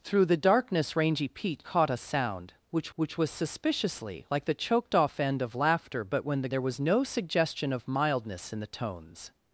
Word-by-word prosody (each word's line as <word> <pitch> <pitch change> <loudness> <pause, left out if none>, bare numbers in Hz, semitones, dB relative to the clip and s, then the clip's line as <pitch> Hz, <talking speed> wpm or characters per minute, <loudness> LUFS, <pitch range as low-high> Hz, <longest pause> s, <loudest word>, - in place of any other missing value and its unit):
Through 200 -2 +4
the 175 -1 +4
darkness 190 - +3
Rangy 155 -3 +2
Pete 165 +1 -6
caught 160 -6 +3
a 125 - -1
sound 100 -10 -3 0.2
which 165 -1 -2
which 160 0 -2
was 160 -3 +1
suspiciously 165 - -3
like 145 0 -2
the 155 -2 +1
choked 235 -3 +1
off 155 -3 +3
end 135 -2 0
of 125 -2 -4
laughter, 145 -4 +1
but 95 - -2
when 145 -1 -1
the 130 - -3
there 135 0 0
was 130 +1 -3
no 190 - +3
suggestion 165 - 0
of 125 0 -5
mildness 130 -10 -1
in 110 - -5
the 105 - -7
tones. 85 -8 -9
145 Hz, 195 wpm, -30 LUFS, 125-165 Hz, 0.2 s, Through